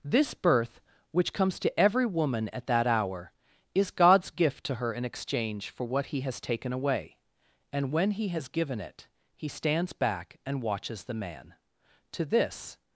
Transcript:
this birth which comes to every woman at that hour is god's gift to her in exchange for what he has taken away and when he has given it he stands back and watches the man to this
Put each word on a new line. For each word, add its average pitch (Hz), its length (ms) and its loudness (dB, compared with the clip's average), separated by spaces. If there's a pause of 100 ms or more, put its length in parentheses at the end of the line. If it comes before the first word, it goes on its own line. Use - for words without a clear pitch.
this 233 300 2
birth 123 480 2 (300)
which 175 200 2
comes 190 280 0
to - 200 0
every 208 280 4
woman 139 420 2
at - 160 -8
that 117 220 4
hour 95 460 0 (420)
is 196 160 2
god's 180 400 6
gift - 340 0
to 131 100 -2
her 117 180 -2
in 120 120 -2
exchange 110 640 -4
for - 160 -6
what 131 220 -2
he 135 140 -4
has 131 200 -6
taken 123 320 -4
away 131 460 -2 (520)
and 139 200 -2
when 175 200 2
he 208 180 -2
has 170 180 -4
given 139 340 -2
it - 260 -12 (280)
he - 120 -8
stands 156 460 -2
back 98 500 -4
and 135 200 -4
watches 107 400 -4
the 117 100 -8
man 85 400 -8 (600)
to 165 120 -4
this 160 540 -2 (160)